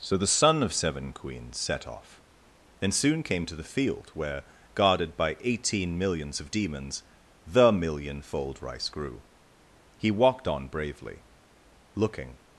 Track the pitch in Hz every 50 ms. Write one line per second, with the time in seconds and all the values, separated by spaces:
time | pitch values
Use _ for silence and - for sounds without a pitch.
0 | - - 98 92 101 95 - - 147 156 160 156 127 92 - - - 80 69 69
1 | 67 67 65 - - 69 64 62 60 60 60 - - - 78 65 - 58 57 52
2 | - - - - - _ _ - _ - - - - - - - 98 98 98 -
3 | - 143 156 160 151 - 95 87 82 80 85 76 80 - - 139 139 113 - -
4 | - - - 80 78 73 71 69 - - - - - - - - 101 98 92 90
5 | 87 82 - - 82 78 78 - - 123 120 107 - - - 101 92 87 85 87
6 | 95 98 90 80 73 71 69 - 78 71 - 107 104 82 73 67 69 69 - -
7 | - - - - - - - - - 85 82 127 123 117 107 92 82 82 76 73
8 | 71 71 69 71 69 - - 76 69 67 65 - 65 64 64 - - - - 78
9 | 73 67 60 - - - - _ _ _ _ _ - _ - - - - - -
10 | - 110 104 101 127 131 127 - - - 76 69 67 65 - 78 76 73 69 -
11 | - 53 50 - - - - - _ _ - - _ - - - - - - 98
12 | 107 107 - - 67 64 64 - - _ -